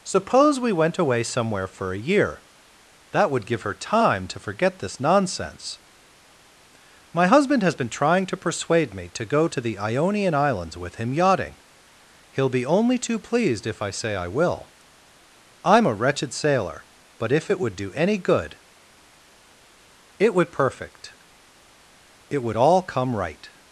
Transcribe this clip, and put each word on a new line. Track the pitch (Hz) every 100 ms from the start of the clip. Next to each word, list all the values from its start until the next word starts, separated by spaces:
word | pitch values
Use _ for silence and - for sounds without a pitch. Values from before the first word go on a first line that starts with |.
'Suppose | - - 185 254 294 269
we | 240
went | 175 160 165
away | 156 120
somewhere | 117 - 113 101 92
for | - 95
a | 95
year? | 123 202 104 71 - _ _ _ _ _ _
That | 160 196
would | 135
give | 101 117
her | 104
time | 95 - 170 196 101 92
to | -
forget | - 101 185 185
this | 98 -
nonsense. | 139 196 190 - 82 - - - - - _ - - - - _ _ - - - _
My | 165 180
husband | 277 269 285
has | 185 -
been | 120
trying | - 143 180 185
to | -
persuade | 175 - - 165 131
me | 95 90
to | - 107
go | 143 160
to | 151
the | 117 98
Ionian | 104 123 175 208 196 143
Islands | 143 104 80 85
with | 87 -
him | 117
yachting. | 135 185 185 73 71 _ _ _ _ - - _
He'll | - 135
be | 127 123
only | 180 233 254
too | - 226
pleased | - 240 202 107 113
if | 101
I | 104
say | - 113 101
I | 87
will. | 113 170 92 - _ _ _ _ _ _ _ _ _
I'm | 160 220 190
a | 101
wretched | 127 143 143
sailor, | - 151 135 87 76 - _ _ _
but | 113
if | 151 -
it | 190
would | 117 92
do | 98
any | 127 180 214
good' | 180 135 80 - _ _ _ _ _ _ _ _ _ _ _ _ _ - _ _
'It | 214
would | 185 160
perfect. | - 135 - 82 - - - - _ _ _ _ _ _ _ _ _ _
It | 143
would | 117 107
all | 139 185
come | 185 135 127 113
right.' | 85 76 - - -